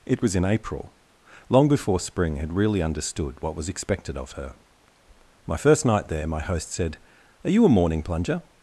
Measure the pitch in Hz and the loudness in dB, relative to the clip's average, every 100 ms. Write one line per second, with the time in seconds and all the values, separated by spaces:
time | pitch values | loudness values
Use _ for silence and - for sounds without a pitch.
0 | - 131 117 92 92 110 - 69 - _ | -2 0 2 2 2 0 -2 -10 -10 _
1 | _ _ _ - - 123 147 143 - 92 | _ _ _ -20 2 4 6 2 2 -2
2 | - - 82 73 78 87 107 101 80 76 | -2 -2 -2 -2 -4 0 0 0 0 -2
3 | - - 73 65 78 80 80 - - 92 | -6 -6 -6 -6 -8 -6 -8 -8 -4 -4
4 | - 69 64 - 67 - _ _ _ _ | -4 -10 -10 -12 -12 -14 _ _ _ _
5 | _ - _ _ - 82 143 151 127 104 | _ -20 _ _ -6 0 4 4 4 0
6 | - 78 78 78 78 85 - - 85 - | 0 -4 -4 -4 -2 -4 -4 -4 -4 -6
7 | - _ _ _ - 208 214 104 85 80 | -20 _ _ _ 0 4 6 6 4 0
8 | 78 82 87 170 - _ | -4 -4 -2 -4 -8 _